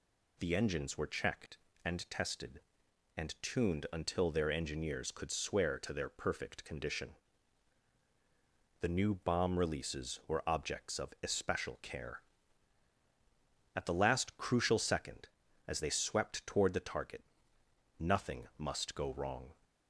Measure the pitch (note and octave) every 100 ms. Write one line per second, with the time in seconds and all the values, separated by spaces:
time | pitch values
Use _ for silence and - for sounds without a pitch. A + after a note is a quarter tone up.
0 | _ _ _ _ F2 F2 A2+ E2 C#2+ -
1 | D2+ - G2+ - - - _ _ - F2
2 | - - - - - C2 _ _ _ _
3 | _ - D#2+ - - C3 A2 D2+ C#2+ E2
4 | D#2 - E2+ D#2 D2+ D#2 D2+ D2+ D#2+ C2+
5 | - - D2 - - G2+ D#2+ C2 - D2
6 | C2+ - F#2+ - - - - D2+ D2 -
7 | C2 - _ _ _ _ _ _ _ _
8 | _ _ _ _ _ _ _ _ F2 F2
9 | G#2 G2 - F2 F#2 F2+ E2+ D2+ - C#2
10 | B1+ - - D#2+ E2 D#2 - D2+ - -
11 | C2+ - - - - E2+ - - - C2+
12 | A#1+ - _ _ _ _ _ _ _ _
13 | _ _ _ _ _ _ _ - - F2
14 | G#2 C3 - - - A#2+ - A2 - F#2+
15 | - - - _ _ _ - - D2+ -
16 | - G#2+ - - - G#2 F#2+ F#2 - D#2+
17 | - - _ _ _ _ _ _ _ -
18 | E2 G2 - B1+ B1 - D2 C2+ - -
19 | C#2+ C2 C2+ B1+ C2 - _ _